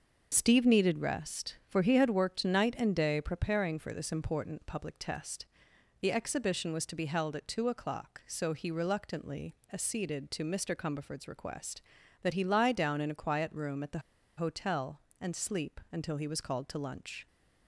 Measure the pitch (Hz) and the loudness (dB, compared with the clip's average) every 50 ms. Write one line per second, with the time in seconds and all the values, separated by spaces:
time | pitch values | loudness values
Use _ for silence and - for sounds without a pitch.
0 | _ _ _ _ _ _ - - - 233 240 254 233 247 226 214 185 180 160 151 | _ _ _ _ _ _ 2 4 8 8 8 8 8 8 8 8 8 6 4 2
1 | 147 143 - - 151 - - - - - - - _ _ - 196 175 208 262 254 | 0 -2 -2 -2 -6 -8 -8 -8 -8 -10 -12 -14 _ _ 2 2 6 6 6 6
2 | 269 240 208 185 185 185 _ - - 185 180 196 214 240 240 - 240 214 185 165 | 6 6 4 2 2 2 _ -2 0 4 4 4 4 2 2 2 0 2 4 4
3 | 156 151 151 151 151 - 180 - - - 208 208 196 170 160 156 - - - - | 2 2 2 0 0 -4 -2 -2 0 2 2 2 2 0 -2 -4 -6 -8 -8 -6
4 | 156 - 170 156 156 - 160 151 - - 156 - _ - - - - - - _ | -4 -4 -4 -4 -2 -2 -2 -2 -4 -6 -8 -10 _ -8 -8 -6 -6 -8 -10 _
5 | - - 151 143 - - - - - _ _ _ - _ _ _ _ _ _ _ | -6 -6 -6 -6 -6 -10 -10 -10 -12 _ _ _ -20 _ _ _ _ _ _ _
6 | - 190 - 226 - - - 294 233 196 175 - - 170 160 165 - - 165 156 | 0 2 2 0 0 0 -2 0 0 0 0 0 -2 -2 -2 -2 -4 -4 -4 -4
7 | 160 139 156 170 156 156 147 147 _ - - - 226 240 233 - - - - - | -4 0 0 0 0 0 -4 -6 _ -4 -2 0 0 0 -2 -2 -4 -4 -4 -4
8 | - - _ - _ - - - 180 160 156 - - 175 160 165 170 180 202 208 | -8 -12 _ -20 _ -10 -4 -2 0 -2 -2 -2 -4 -4 -2 0 2 2 0 0
9 | - - - 151 - - 139 - 151 160 - _ - _ - 180 - - - 226 | -2 -6 -8 -8 -6 -6 -8 -6 -8 -10 -12 _ -16 _ -6 -4 -4 -2 0 -2
10 | 196 147 151 143 139 147 - - 156 156 185 196 - - 170 - - 160 147 143 | -2 -2 -2 -4 -4 -6 -6 -4 -2 -2 -2 -2 -2 -2 -4 -2 -2 -4 -4 -4
11 | 139 - 147 139 - - - - - - - - - - - - _ - - - | -6 -8 -12 -12 -10 -14 -14 -8 -8 -8 -8 -6 -8 -10 -10 -12 _ -20 -20 -20
12 | - - - _ - 185 165 190 185 185 208 214 233 254 247 190 160 147 147 147 | -20 -20 -20 _ -2 0 0 0 2 4 4 4 4 4 4 2 2 2 2 0
13 | 147 151 151 - - 165 147 151 165 160 - 151 151 143 139 143 147 - - 165 | 0 -2 -2 -4 -2 0 0 0 0 -2 -4 -6 -4 -4 -4 -6 -6 -6 -8 -8
14 | - _ _ _ _ _ _ - 165 160 - - - 202 175 143 131 147 151 - | -8 _ _ _ _ _ _ -4 -4 -2 -4 -4 -2 -2 0 0 -2 -6 -10 -14
15 | _ _ - _ - 180 165 - - - 214 180 143 - _ - - _ - 165 | _ _ -14 _ -6 -6 -4 -4 -4 -2 -2 -2 -2 -4 _ -14 -14 _ -6 -6
16 | 151 - 156 147 151 147 156 - - - 139 123 143 - - 151 143 135 135 - | -2 -2 -2 -2 -2 -2 -4 -4 -2 -2 -4 -4 -4 -4 -6 -6 -4 -4 -6 -10
17 | - - - - - _ _ _ _ _ _ _ _ | -12 -12 -12 -12 -14 _ _ _ _ _ _ _ _